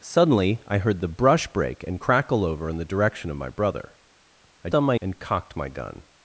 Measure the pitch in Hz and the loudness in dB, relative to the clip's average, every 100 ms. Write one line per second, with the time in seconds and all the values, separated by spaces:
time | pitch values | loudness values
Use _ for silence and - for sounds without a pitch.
0 | - - 170 113 95 110 - 101 104 95 | 0 2 4 6 4 0 -2 0 0 0
1 | 87 82 127 156 - 101 67 65 - 90 | -4 2 4 4 0 -2 -2 -4 -8 -4
2 | - 131 139 120 87 78 80 82 78 98 | 2 0 2 0 0 -2 -4 -6 -4 0
3 | 107 - 87 71 64 - 104 69 - _ | 0 0 -8 -8 -8 -2 -2 -2 -12 _
4 | _ _ _ _ _ _ 87 151 139 120 | _ _ _ _ _ _ -2 2 2 0
5 | 95 - - 101 - - 69 65 53 50 | -2 -8 -4 -4 -4 -8 -8 -8 -12 -14
6 | - _ | -20 _